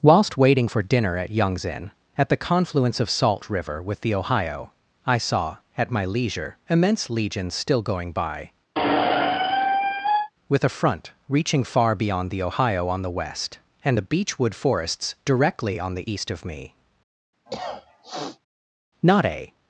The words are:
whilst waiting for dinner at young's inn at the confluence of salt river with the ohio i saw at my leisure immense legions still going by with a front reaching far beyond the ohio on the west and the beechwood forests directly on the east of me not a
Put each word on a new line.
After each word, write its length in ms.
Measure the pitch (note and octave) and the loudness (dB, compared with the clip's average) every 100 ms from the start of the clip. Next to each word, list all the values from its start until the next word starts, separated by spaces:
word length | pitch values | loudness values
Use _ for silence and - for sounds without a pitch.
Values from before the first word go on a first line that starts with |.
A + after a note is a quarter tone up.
whilst 320 | D3 F3+ G#3+ | 10 8 6
waiting 320 | - C3 C3 A#2 | 4 6 6 2
for 160 | A2+ | 0
dinner 360 | F#2+ B2 G2+ F2 | 2 2 2 -2
at 120 | F#2 | -2
young's 360 | G#2+ G2 F2+ F#2 | 0 0 0 -4
inn 260 | D2+ F2+ _ _ - | -6 -12 _ _ -2
at 120 | - | 0
the 80 | B2+ | 0
confluence 640 | - F3+ F3 D3 B2 - | 2 0 2 2 0 0
of 80 | A2 | -2
salt 400 | - A#2+ G2 - | 2 2 0 -2
river 320 | G2 D#2+ D2+ | -4 -4 -6
with 180 | F2+ G2+ | -6 -4
the 160 | A#2 G2 | 0 0
ohio 560 | F#2 B2 E2 C#2+ B1+ _ _ _ - | 0 0 0 -6 -12 _ _ _ 0
i 120 | A#2+ | 0
saw 400 | - G#2+ D#2+ - _ - | 2 -2 -2 -8 _ -4
at 160 | A#2 | -2
my 140 | A2 F#2 | -2 -2
leisure 520 | A2 A#2 F2+ D2+ - _ | -2 -4 -4 -8 -12 _
immense 400 | E3+ F3+ A3 - | 2 2 0 -2
legions 440 | A2+ G#2 G#2 F2+ | -2 -2 -4 -6
still 280 | - - C3 | -6 0 0
going 320 | G#2 F#2 F2 | 0 -4 -4
by 380 | F2+ E2 D2+ - _ _ - - - F#5 F#5 F#5 F#5+ F#5+ F#5+ G5 G5 G5+ G5+ G#5 G#5 G#5+ _ _ | -4 -4 -6 -12 _ _ -4 0 2 2 0 0 0 0 0 0 0 -2 -4 -2 -2 -2 _ _
with 160 | C#3 | 0
a 40 | C3+ | 0
front 440 | - D#3 F#2+ - _ - | 0 -2 -2 -10 _ -2
reaching 340 | C#3 - D3 | -2 0 -2
far 320 | A#2 C3 A#2 | 0 2 2
beyond 340 | G2+ G#2+ F#2 F2+ | 2 0 0 -2
the 140 | F#2+ | -2
ohio 460 | F2+ - B2+ F#2 F2+ | -4 0 0 0 0
on 140 | F#2 | -2
the 60 | F#2 | -4
west 500 | F2 D#2 - - - _ _ | -6 -6 -8 -10 -12 _ _
and 120 | C#3+ | 0
the 80 | A#2+ | 0
beechwood 520 | G2 E3 G3+ - A#2 | 0 -2 -2 0 -2
forests 600 | - C#3+ G2 E2 - - - | 0 0 0 -2 -6 -8 -6
directly 540 | - B2+ D3 - A2 F2 | 0 2 2 0 -4 -4
on 140 | F#2 | -4
the 180 | F#2 G2+ | -6 -6
east 220 | G2+ - | -6 -6
of 140 | F2+ | -6
me 320 | F2+ D2+ C2 _ _ _ _ _ _ _ _ - - - _ _ - - - - _ _ _ _ _ _ | -8 -10 -14 _ _ _ _ _ _ _ _ -10 -10 -12 _ _ -14 -10 -10 -12 _ _ _ _ _ _
not 220 | E3 G3+ | 4 4
a 320 | A2+ C#2+ C2 _ | 2 -4 -12 _